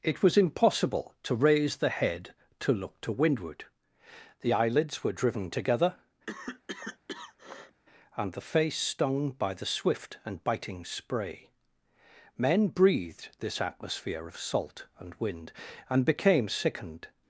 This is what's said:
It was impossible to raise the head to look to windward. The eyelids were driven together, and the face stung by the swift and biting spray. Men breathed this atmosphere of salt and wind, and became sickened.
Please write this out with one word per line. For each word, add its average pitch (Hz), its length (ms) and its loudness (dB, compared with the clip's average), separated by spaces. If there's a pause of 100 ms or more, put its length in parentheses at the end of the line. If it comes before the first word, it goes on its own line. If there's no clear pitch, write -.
It - 200 0
was 185 140 8
impossible 175 760 2 (100)
to - 120 0
raise 147 400 4
the 143 140 0
head 87 440 -2 (280)
to 139 120 2
look 95 280 -4
to 113 100 -4
windward. 110 540 -2 (720)
The 117 140 2
eyelids 117 500 0
were 107 80 0
driven 101 380 -2
together, 120 460 0 (2250)
and 98 160 -4
the - 80 -8
face 160 380 0
stung 139 540 0
by 98 200 -2
the 95 140 -6
swift - 580 -2
and 101 180 -6
biting 98 440 -4
spray. - 640 -8 (840)
Men 170 320 4
breathed 131 720 2
this 104 200 -6
atmosphere 90 680 -6
of 87 120 -14
salt - 480 -4 (120)
and 87 160 -12
wind, 82 380 -6 (380)
and 127 160 4
became 151 420 4
sickened. - 600 -4 (220)